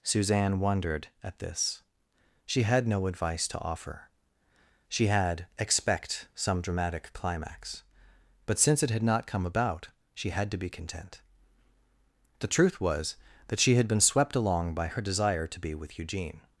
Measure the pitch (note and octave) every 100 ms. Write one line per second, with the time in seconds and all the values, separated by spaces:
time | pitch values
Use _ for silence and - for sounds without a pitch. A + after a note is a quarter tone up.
0 | - A2 G2+ G2+ G2 F#2+ G2+ G2 E2+ D#2
1 | - _ F#2+ - E2+ E2 - - _ _
2 | _ _ _ _ - C3 G#2+ B2 A2+ G2+
3 | F#2+ F2+ E2 E2 - - D#2+ E2 - D2+
4 | - _ _ _ _ _ _ _ _ -
5 | G#2+ G#2 F#2 E2+ F2 - G#2+ - - F2+
6 | - - - - - F#2 F2 F2 F2 E2
7 | - - F2+ E2+ D2+ - - - _ -
8 | - - _ _ - G#2+ - D3+ C#3 A2
9 | A2+ A2 - G2+ F2+ A2 A#2+ D#2+ - _
10 | _ - F#2 F#2 G#2 G2 F2+ - D#2+ E2
11 | F2+ - _ _ _ _ _ _ _ _
12 | _ _ _ _ - - F3+ - F#2 D2+
13 | D#2 - - - - G#2+ - B2 A2+ G#2+
14 | - C#3 C#3+ C3 G#2 F2 E2+ D#2+ E2+ -
15 | G2 F#2+ G#2 E2+ E2 - E2 D#2 D#2 -
16 | E2 G2 E2+ - _ _